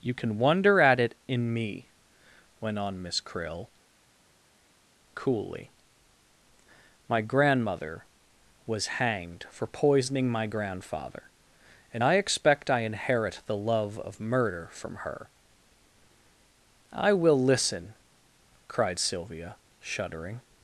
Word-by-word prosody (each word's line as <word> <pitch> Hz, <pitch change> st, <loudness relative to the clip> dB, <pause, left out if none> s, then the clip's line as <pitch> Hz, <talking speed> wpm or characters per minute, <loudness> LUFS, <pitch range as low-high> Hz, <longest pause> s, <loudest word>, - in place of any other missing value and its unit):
You 125 Hz, -, -3 dB
can 110 Hz, -3 st, -4 dB
wonder 190 Hz, +9 st, +6 dB
at 130 Hz, -2 st, +8 dB
it 120 Hz, -1 st, +1 dB
in 120 Hz, -3 st, -1 dB
me," 115 Hz, -4 st, -5 dB, 0.7 s
went 110 Hz, -1 st, -5 dB
on 100 Hz, -2 st, -6 dB
Miss 85 Hz, -1 st, -2 dB
Krill, -, -, -9 dB, 1.5 s
coolly; -, -, -4 dB, 1.4 s
"my 115 Hz, -1 st, +1 dB
grandmother 130 Hz, 0 st, +1 dB, 0.6 s
was 110 Hz, -3 st, -2 dB
hanged 95 Hz, -9 st, -3 dB
for -, -, -7 dB
poisoning 135 Hz, -2 st, +2 dB
my 110 Hz, -2 st, -1 dB
grandfather, 100 Hz, -3 st, -7 dB, 0.7 s
and 120 Hz, +1 st, -1 dB
I 170 Hz, +9 st, +5 dB
expect 150 Hz, -7 st, +3 dB
I 120 Hz, -, +4 dB
inherit 110 Hz, +1 st, -2 dB
the 105 Hz, -, -3 dB
love 105 Hz, 0 st, -2 dB
of -, -, -12 dB
murder 110 Hz, -7 st, -1 dB
from -, -, -12 dB
her" -, -, -10 dB, 1.6 s
"I 205 Hz, 0 st, +3 dB
will 160 Hz, -8 st, +5 dB
listen," 110 Hz, -7 st, +2 dB, 0.7 s
cried -, -, -1 dB
Sylvia, 85 Hz, 0 st, -4 dB, 0.3 s
shuddering. 90 Hz, +10 st, -7 dB
115 Hz, 110 wpm, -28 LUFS, 105-130 Hz, 1.6 s, at